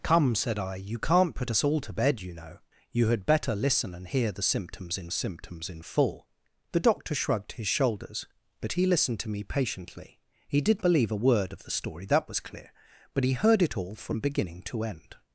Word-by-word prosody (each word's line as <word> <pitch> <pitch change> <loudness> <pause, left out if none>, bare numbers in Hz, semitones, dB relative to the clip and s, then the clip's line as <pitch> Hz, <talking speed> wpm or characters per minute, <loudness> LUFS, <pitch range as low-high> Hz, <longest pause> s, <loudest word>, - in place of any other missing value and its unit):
"Come," 160 -7 +4
said 115 0 0
I, 95 -2 -4
"you 100 +5 -6
can't 175 +8 +3
put 125 -2 -4
us 105 - +4
all 150 +2 +3
to 110 - -10
bed, 125 +2 +1
you 90 -1 -9
know. 85 -1 -14 0.3
You 120 -2 +2
had 115 -5 0
better 155 -6 +3
listen 105 -4 +1
and 90 +1 -11
hear 115 +2 0
the 100 +1 -9
symptoms 90 -3 0
in 85 -3 -10
symptoms 85 -1 -4
in 80 -3 -11
full." - - 0 0.4
The - - +2
Doctor - - +2
shrugged 105 -1 -1
his 110 -3 -5
shoulders, 115 -3 0 0.3
but - - -3
he 180 +1 +2
listened 150 - +3
to 110 - -4
me 105 -1 -3
patiently. 115 -5 -5 0.3
He 145 +1 +2
did 220 +4 +2
believe 160 - +4
a 105 +2 -2
word 110 -8 +4
of - - -13
the - - -10
story, 85 +4 -3
that - - +3
was - - -2
clear; - - -14 0.4
but 135 - +1
he 130 +1 +3
heard 220 - +5
it 160 -9 +2
all 95 +2 -5
from 110 - -5
beginning 95 -10 -2
to 110 -3 -4
end. 105 -8 -8
110 Hz, 215 wpm, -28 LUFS, 95-135 Hz, 0.4 s, heard